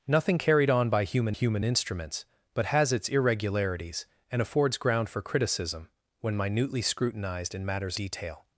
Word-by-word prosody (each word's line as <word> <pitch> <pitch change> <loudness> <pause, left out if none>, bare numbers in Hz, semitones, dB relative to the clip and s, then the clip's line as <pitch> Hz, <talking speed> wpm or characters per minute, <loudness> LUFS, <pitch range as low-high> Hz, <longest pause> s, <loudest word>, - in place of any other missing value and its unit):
Nothing 155 +5 +4
carried 150 -3 +5
on 125 -2 +4
by 105 -2 +3
human 110 0 0
human 105 -1 0
instruments, 90 -9 -1 0.3
but - - 0
has 150 -2 +4
its 125 - 0
irregularities, 100 - 0 0.3
and 125 -1 0
affords 140 +4 +2
ground 115 -4 +1
for - - -5
criticism, 80 -1 -1 0.3
when 110 -2 -2
minutely 115 +6 -1
scrutinized 95 -6 -2
in 95 0 -6
matters 95 -1 -3
detail. 95 -3 -6
110 Hz, 155 wpm, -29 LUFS, 95-125 Hz, 0.3 s, carried